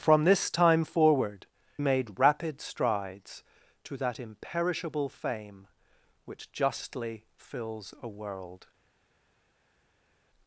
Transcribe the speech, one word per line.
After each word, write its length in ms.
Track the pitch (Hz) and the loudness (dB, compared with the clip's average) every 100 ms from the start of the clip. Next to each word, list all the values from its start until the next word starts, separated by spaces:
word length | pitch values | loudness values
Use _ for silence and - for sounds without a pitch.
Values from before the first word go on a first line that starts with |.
| - | 6
From 160 | 156 | 6
this 260 | 156 196 - | 6 4 2
time 340 | - 170 160 | 4 6 6
forward 600 | 156 165 156 143 107 101 - _ _ - | 2 4 6 6 0 -6 -20 _ _ -2
made 400 | 143 131 113 95 | 0 0 -2 4
rapid 420 | 135 147 170 143 | 4 4 -6 -8
strides 800 | - - 127 104 98 101 - - _ _ _ _ | -14 -2 0 0 -2 -12 -16 -20 _ _ _ _
to 120 | - 131 | -14 -4
that 220 | 127 117 | -4 -4
imperishable 920 | 113 107 - 170 175 170 156 151 139 | -12 -12 -8 -4 -2 -4 -6 -4 -4
fame 600 | - 143 113 107 98 - _ _ _ _ _ - | -4 -6 -6 -8 -16 -20 _ _ _ _ _ -14
which 260 | 110 - | -14 -14
justly 720 | - 139 - - 131 117 110 _ | -2 -2 -2 -10 -8 -8 -8 _
fills 600 | _ - 131 113 110 101 - | _ -12 -8 -6 -8 -12 -12
a 60 | 117 | -12
world." 580 | 104 107 95 90 92 - _ _ _ _ _ _ _ _ _ _ _ _ _ _ _ _ _ | -8 -8 -8 -10 -14 -20 _ _ _ _ _ _ _ _ _ _ _ _ _ _ _ _ _